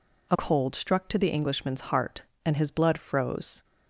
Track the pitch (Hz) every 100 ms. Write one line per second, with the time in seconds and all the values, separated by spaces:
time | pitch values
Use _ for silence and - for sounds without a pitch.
0 | _ _ _ 180 - 151 131 - - 185
1 | - 202 185 151 147 131 139 131 - 135
2 | - - - _ 165 147 151 - 165 160
3 | - 139 127 - - - _ _